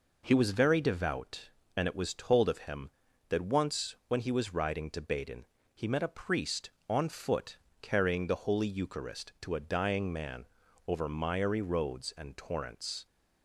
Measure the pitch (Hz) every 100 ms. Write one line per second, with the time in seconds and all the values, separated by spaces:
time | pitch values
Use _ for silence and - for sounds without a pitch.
0 | _ _ - 131 107 98 139 160 143 90
1 | 82 65 - - - _ _ - 90 92
2 | 90 - - 123 101 - - 73 71 _
3 | _ _ _ 85 90 143 151 - - -
4 | _ 123 117 123 104 85 78 78 78 87
5 | 78 71 69 62 - _ _ _ 107 139
6 | 165 - - 175 78 - - _ - 113
7 | 156 - - 120 - - _ _ - 104
8 | 92 90 87 90 - 104 107 95 90 -
9 | 62 - - _ - 80 78 90 98 98
10 | 95 82 73 64 - _ _ _ - 82
11 | 78 76 80 90 101 107 95 85 73 65
12 | - - 71 67 - 82 64 57 - -
13 | - _ _ _